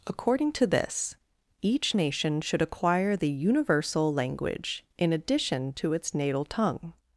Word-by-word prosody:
According 290 +5 0
to 250 - +3
this, - - 0 0.5
each 230 +3 +1
nation 155 -4 +1
should 170 +1 -1
acquire 180 +4 +2
the 155 -5 0
universal 155 - +2
language 130 -2 -3
in 170 -1 +2
addition 160 - 0
to 160 +3 -2
its 165 0 -3
natal 140 -1 -1
tongue. 180 -5 -2
165 Hz, 135 wpm, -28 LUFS, 150-215 Hz, 0.5 s, to